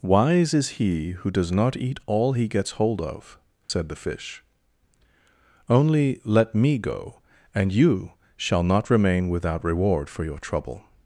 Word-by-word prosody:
"Wise 155 - +4
is 135 -3 0
he 85 -5 -1
who 95 +2 -6
does 90 -3 -1
not 110 +8 +1
eat 130 +2 -5
all 115 +5 +1
he 120 -3 0
gets 100 -2 -3
hold 110 0 +1
of," - - -10 0.2
said - - -4
the - - -10
fish; - - -9 1.3
"only 140 +1 +4
let 110 0 +3
me 135 +5 +3
go, - - -8 0.3
and 95 -1 0
you 95 - +3 0.2
shall 85 - 0
not 95 +5 +1
remain 95 -6 +3
without 85 -1 -3
reward 85 -2 0
for 85 - -7
your 75 -3 -8
trouble." - - -7
105 Hz, 155 wpm, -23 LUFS, 90-125 Hz, 1.3 s, Wise